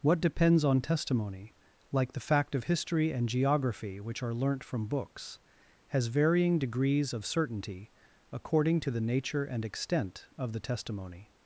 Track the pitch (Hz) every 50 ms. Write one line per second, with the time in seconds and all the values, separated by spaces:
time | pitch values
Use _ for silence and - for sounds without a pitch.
0 | - 143 175 165 165 165 - - 170 170 170 165 147 143 131 131 - - 165 151
1 | - - 131 117 107 101 95 92 98 110 _ _ _ _ _ _ _ _ - 135
2 | 131 127 - 120 - - 156 147 143 - - 131 120 - 175 160 - - 170 160
3 | 156 160 143 123 120 110 117 127 131 135 147 147 131 123 110 - - 101 95 98
4 | 101 113 113 - 127 117 117 117 131 139 139 131 - - - 117 107 104 143 139
5 | 101 - _ - - - - - _ _ _ _ _ - _ _ _ _ - 135
6 | 120 117 113 147 151 160 170 175 175 175 175 160 139 123 110 127 135 139 143 147
7 | 147 127 - 113 104 - - 165 160 120 117 104 - - 95 90 104 - _ _
8 | _ _ _ _ _ _ - 117 _ - - 156 151 160 170 165 - 139 117 117
9 | 113 113 123 135 - - - 143 143 - 131 117 110 107 - - - - 175 160
10 | 110 90 - - - _ _ - 131 117 110 113 - - 123 - - - 107 98
11 | 95 90 87 87 107 _ _ _ _